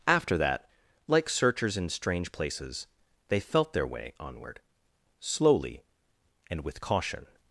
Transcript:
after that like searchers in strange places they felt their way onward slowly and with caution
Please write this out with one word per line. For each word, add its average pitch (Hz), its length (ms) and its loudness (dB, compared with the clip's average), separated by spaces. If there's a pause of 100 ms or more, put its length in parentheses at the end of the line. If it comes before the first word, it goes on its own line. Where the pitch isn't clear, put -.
after 160 300 2
that 69 280 0 (420)
like 160 220 2
searchers 117 480 2
in 87 120 -2
strange 87 420 -4
places - 560 -8 (420)
they 101 100 2
felt 156 340 0
their 69 140 0
way - 300 -10
onward - 420 -12 (600)
slowly 82 640 4 (680)
and 80 140 -4
with - 180 -6
caution 87 460 -2 (240)